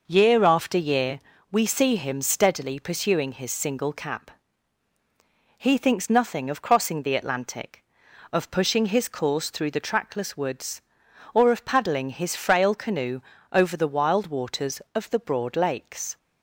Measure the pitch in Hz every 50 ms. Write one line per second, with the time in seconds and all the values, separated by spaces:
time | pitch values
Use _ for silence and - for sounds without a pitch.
0 | _ - 160 190 208 226 240 226 202 170 160 160 - - - 180 160 147 143 135
1 | 131 131 139 143 _ _ _ _ _ _ 190 220 226 208 - - 269 262 233 185
2 | 135 139 135 139 139 - - - 202 190 175 - 135 135 135 143 _ - 170 -
3 | - 208 190 160 139 135 127 - 135 120 - - - 151 139 127 139 147 147 -
4 | - 151 123 110 _ - - _ _ _ _ _ _ _ _ _ _ _ _ _
5 | _ _ _ _ _ _ _ _ _ _ _ _ - 247 277 240 - 269 240 180
6 | - - 220 240 233 - - 156 131 131 147 - - - 240 220 - - 170 151
7 | 131 139 135 127 - - 131 123 247 - - 120 - _ - _ _ _ _ _
8 | _ _ - - - - - 170 - _ - 185 190 - - 226 226 196 190 254
9 | 160 - - - 165 143 143 160 - - - - 160 151 147 151 - - - 214
10 | - _ - 208 190 - - - 139 131 131 _ - - - - _ _ _ _
11 | _ _ _ - - - _ 214 240 240 233 - _ - - 262 208 180 147 135
12 | 131 135 127 - 175 175 - - - - 185 180 190 196 214 - - 233 202 147
13 | 127 123 127 131 _ - - _ _ _ - 185 185 175 175 156 165 147 139 147
14 | 147 151 175 208 202 170 147 131 123 120 - - 147 135 - - - _ _ -
15 | - - - 226 _ - 143 123 120 123 - 160 180 175 135 107 _ _ - -
16 | - - - _ _ _ _ _